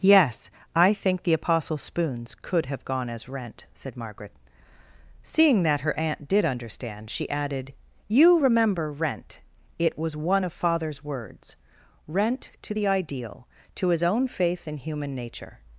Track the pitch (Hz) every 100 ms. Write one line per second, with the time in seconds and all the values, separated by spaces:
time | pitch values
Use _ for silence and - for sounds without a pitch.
0 | 190 202 139 - - - - 165 185 208
1 | 190 185 - 160 - 165 - 151 - -
2 | 160 120 117 - - 175 127 135 - 131
3 | 123 117 - 135 120 - - - 135 117
4 | 113 104 104 - - _ - - - -
5 | - - - - 320 220 165 147 147 -
6 | 160 - 143 202 165 123 117 - 117 104
7 | 110 - 156 147 143 139 131 - - _
8 | _ 220 339 349 277 233 220 180 151 143
9 | 156 107 - - - _ _ - 170 -
10 | 160 151 156 196 185 - 175 170 156 147
11 | 147 135 104 - - - _ _ _ _
12 | - 170 214 254 - - - 214 202 196
13 | 165 135 120 - - _ _ - 180 165
14 | 170 226 262 - 175 175 - 147 139 151
15 | 143 131 120 - - - -